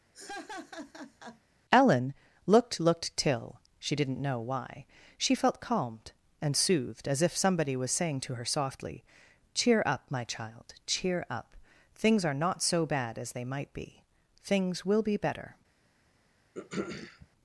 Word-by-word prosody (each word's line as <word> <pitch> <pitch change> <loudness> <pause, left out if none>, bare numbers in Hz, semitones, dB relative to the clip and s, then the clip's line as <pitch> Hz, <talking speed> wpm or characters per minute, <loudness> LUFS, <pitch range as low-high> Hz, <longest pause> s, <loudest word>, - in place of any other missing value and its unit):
Ellen 195 - +7 0.3
looked 230 +2 +5
looked 170 0 +1
till, 140 -7 -1 0.2
she - - -3
didn't 135 -3 -2
know 135 -4 -2
why, 130 +3 -7 0.3
she 265 - +4
felt 255 0 +1
calmed 120 - -4 0.3
and 145 -3 -1
soothed 140 - +2
as 140 +3 0
if 175 - +2
somebody 160 -8 +2
was 130 0 -3
saying 150 -5 0
to 130 - -6
her 120 0 -9
softly, 135 +2 -3 0.5
"Cheer 235 -4 +5
up, - - -2
my 125 -4 -4
child, 115 +1 -10
cheer 180 -3 0
up; - - -9 0.4
things 215 -2 +3
are 150 -4 0
not 175 +6 -1
so 170 -2 +3
bad 130 -7 -3
as 120 - -8
they 125 -1 -7
might 135 +3 -7
be: - - -13 0.4
things 185 -3 -1
will 210 +3 +3
be 210 -1 -1
better." - - -5
150 Hz, 140 wpm, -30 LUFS, 130-190 Hz, 0.5 s, Ellen